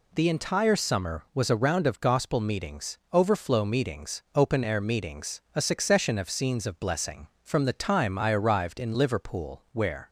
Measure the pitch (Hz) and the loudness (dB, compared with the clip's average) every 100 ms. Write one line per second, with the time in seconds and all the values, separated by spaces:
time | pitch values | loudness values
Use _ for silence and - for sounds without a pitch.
0 | _ - 165 160 - 190 220 208 - 110 | _ 0 2 0 0 2 4 2 2 0
1 | 87 80 _ 135 123 113 135 180 147 - | -2 -6 _ -2 2 2 4 2 0 2
2 | 131 127 - 127 107 101 82 73 - - | 2 2 0 -2 0 -4 -6 -10 -12 -14
3 | _ 175 185 208 - 120 104 123 117 73 | _ 2 4 0 2 2 2 0 -2 -6
4 | 73 - _ 143 143 139 113 107 104 117 | -12 -12 _ 2 4 2 0 -2 0 -2
5 | 82 73 - - _ 151 - 175 - 196 | -4 -10 -12 -14 _ -4 -2 -4 2 2
6 | - 107 92 - 131 123 101 90 95 85 | 2 -2 -4 -4 -2 -2 -6 -4 -4 -2
7 | - - - _ - 160 135 - - 196 | -6 -10 -18 _ -2 0 0 -2 -2 0
8 | 110 95 110 107 113 101 87 - 117 117 | 0 0 0 2 2 2 0 -6 -4 0
9 | 139 110 - 95 73 67 _ 110 101 69 | 0 0 -4 -8 -8 -12 _ -2 -2 -2
10 | - | -12